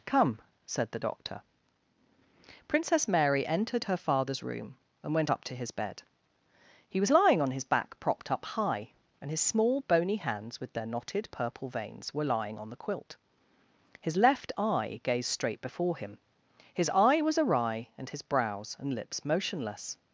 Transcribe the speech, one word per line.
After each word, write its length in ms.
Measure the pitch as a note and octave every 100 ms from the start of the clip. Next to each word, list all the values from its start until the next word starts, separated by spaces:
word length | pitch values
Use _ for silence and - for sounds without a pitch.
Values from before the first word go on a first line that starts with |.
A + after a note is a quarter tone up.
"Come," 340 | - C#4 E3+ G#2+ _ _
said 260 | - - A#2
the 140 | A#2
doctor. 380 | A2+ - - - _ _ _ _ _ _ _ _ _ _ - - -
Princess 400 | D4+ E4+ D#4 -
Mary 380 | F3 C#3+ C#3 -
entered 400 | E3+ A3 A#3+ -
her 120 | F3+
father's 440 | - C3+ C3+ C3
room 340 | B2 A#2 A2+ C3+ _ _
and 100 | D3
went 180 | D#3 D3+
up 140 | C3
to 100 | -
his 160 | B2+ A#2+
bed. 320 | - G#2 - _ _ _ _ _ _ _ - _
He 120 | F#3+
was 100 | G3
lying 300 | D#4 G4 G3
on 100 | C3+
his 140 | C3
back 340 | - B2+ - -
propped 320 | - - -
up 140 | C3+
high, 460 | - - G3+ G#2+ A2 _ _ _
and 100 | D3
his 100 | D#3
small 400 | - A3 A3+ C4+
bony 360 | - E3+ F3 G#3
hands 440 | D3+ G#2 A2 -
with 120 | B2+
their 120 | A#2 A2+
knotted 420 | A#2 - - -
purple 380 | - A#2+ - C3
veins 440 | B2 G#2+ A2 -
were 120 | C#3+
lying 340 | D3 A2+ G#2 G#2+
on 100 | A2
the 60 | A#2+
quilt; 380 | - F#3 - - _ _ _ _ _ _ _ -
his 160 | - D#3+
left 340 | A#3+ C#4 - -
eye 420 | G#3+ D3+ A2 A2+
gazed 240 | - B2 B2
straight 320 | - B2 -
before 340 | B2+ - F3
him, 240 | E3 G#2 A2 _ _ _ _ -
his 180 | - E3
eye 300 | - A3+ D#4
was 180 | D#4 D#4
awry, 480 | C#4+ C3+ A#2 A2 A#2 -
and 120 | C3+
his 120 | C#3+
brows 540 | - C#3 A2+ G2+ A2 -
and 120 | C#3
lips 320 | A#2 - -
motionless. 720 | D3 E3+ - F3 A2 G#2 - - _